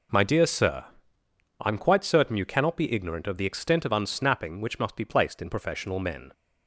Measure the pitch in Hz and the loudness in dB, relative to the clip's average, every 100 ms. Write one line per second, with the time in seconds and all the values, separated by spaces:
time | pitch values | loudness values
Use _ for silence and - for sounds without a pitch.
0 | _ 101 101 156 165 - 98 67 - - | _ 2 4 4 2 4 0 0 -14 -20
1 | _ _ _ _ _ _ 104 107 - 196 | _ _ _ _ _ _ -2 0 2 2
2 | - 165 139 107 92 - 151 - 156 113 | 4 2 4 0 0 0 0 -2 -2 -2
3 | 90 85 95 90 95 - - 165 135 107 | -2 -6 -6 -4 -4 -4 0 0 2 0
4 | 101 - 139 127 80 90 110 - 113 - | -2 -2 0 0 -4 -6 -8 -4 -6 -6
5 | 110 135 95 - 85 104 - 80 - 92 | -2 0 0 -4 -8 -6 -6 -8 -6 -4
6 | 92 69 65 _ _ _ | -4 -6 -14 _ _ _